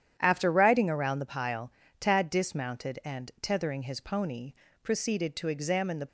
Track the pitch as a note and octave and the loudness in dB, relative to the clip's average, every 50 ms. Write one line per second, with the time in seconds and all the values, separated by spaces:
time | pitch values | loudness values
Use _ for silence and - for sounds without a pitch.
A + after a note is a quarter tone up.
0 | _ _ _ _ - F3+ F3+ - - F3+ D#3+ F#3 G3 G#3+ A#3+ A#3+ G#3+ E3+ D#3 D3 | _ _ _ _ 2 2 4 4 2 4 6 8 8 8 8 6 4 2 0 0
1 | C#3+ C3+ C3+ C#3 C#3 - - C#3 B2 B2 A#2+ A2+ A#2+ B2+ _ _ _ _ _ _ | 0 -2 -2 -2 -4 -6 -4 -4 -2 -2 -4 -4 -6 -10 _ _ _ _ _ _
2 | - G#3 G3 G3 F#3+ D3+ - F#3 F#3 - - D3 B2+ B2 B2 A#2+ - C3+ B2+ - | 0 2 2 2 2 2 0 -2 -2 0 -4 -6 -4 -4 -6 -6 -8 -8 -8 -8
3 | - D3+ C#3 B2+ B2+ B2 _ _ - - G3+ F#3 E3+ D#3 C#3 C#3 B2+ C3 C3+ - | -10 -8 -8 -8 -10 -12 _ _ -4 -2 -2 0 0 -2 -4 -4 -6 -6 -8 -10
4 | _ - G3 G3+ G3+ D#3+ B2 A#2 A#2+ C#3 - _ _ _ _ _ _ - A3 G#3+ | _ -4 -4 -2 -2 -4 -4 -8 -10 -12 -14 _ _ _ _ _ _ -2 -2 -2
5 | - A#3 A3 F#3+ E3+ D#3 C#3+ - - D#3+ D3+ C#3+ D3 D#3 F#3 F#3 F#3+ F#3 E3+ D3+ | 0 -2 -2 0 -2 -4 -4 -4 -4 -4 -4 -2 -2 -2 0 0 0 -2 -4 -6
6 | C#3+ - | -6 -8